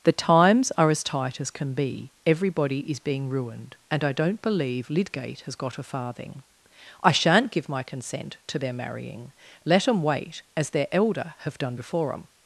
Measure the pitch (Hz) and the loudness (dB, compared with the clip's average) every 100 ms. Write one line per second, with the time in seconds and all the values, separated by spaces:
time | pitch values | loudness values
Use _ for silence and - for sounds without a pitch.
0 | - - - 165 180 233 254 - 160 156 | 2 2 4 8 8 6 2 4 4 2
1 | - 139 131 - 135 - 139 131 135 113 | -2 -4 -4 -6 -10 -6 -4 -2 -2 -4
2 | 120 _ - 160 196 170 143 135 151 139 | -12 _ 2 2 2 0 0 -2 -4 -6
3 | - 135 135 131 120 113 117 - _ 151 | -4 -4 -2 -4 -4 -10 -16 -20 _ -2
4 | 147 131 160 220 226 202 135 123 120 151 | 0 0 0 0 -2 -2 -2 -4 -2 -2
5 | 196 139 120 131 - - 131 127 123 135 | -2 -6 -10 -10 -12 -8 -8 -8 -8 -6
6 | 123 120 - 135 _ _ _ - - - | -8 -10 -14 -14 _ _ _ -20 -20 4
7 | 185 - - 185 254 165 143 135 - 131 | 6 6 6 4 4 -4 -4 -8 -6 -10
8 | - 135 143 - - 147 131 123 123 117 | -8 -8 -10 -14 -10 -6 -6 -6 -8 -8
9 | 120 104 127 _ - - 151 185 262 214 | -10 -12 -16 _ -20 -8 2 4 4 2
10 | 151 143 165 - _ - 147 147 139 175 | 2 0 -4 -14 _ -4 -2 -2 0 0
11 | 220 185 156 - 156 - 131 120 - 170 | 0 -2 -8 -10 -12 -8 -8 -8 -6 -4
12 | 147 - - _ | -4 -6 -12 _